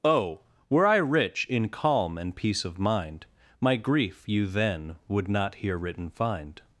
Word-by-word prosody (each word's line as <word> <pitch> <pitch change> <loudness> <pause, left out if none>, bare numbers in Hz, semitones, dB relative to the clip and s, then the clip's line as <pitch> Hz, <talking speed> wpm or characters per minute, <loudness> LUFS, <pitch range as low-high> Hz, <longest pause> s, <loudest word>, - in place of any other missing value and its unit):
"Oh, 155 - +3 0.3
were 160 +8 +6
I 215 - +7
rich 160 -5 +2
in 115 -4 0
calm 100 - +1
and 90 +1 -7
peace 100 +1 -1
of 90 0 -9
mind, 95 -7 -1 0.3
My 130 +1 +4
grief 120 -5 0
you 105 -1 +1
then 95 -6 -1
would 100 -2 -1
not 100 0 -1
here 95 -4 -3
written 85 0 -7
find! 90 -7 -4
100 Hz, 170 wpm, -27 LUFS, 90-120 Hz, 0.3 s, I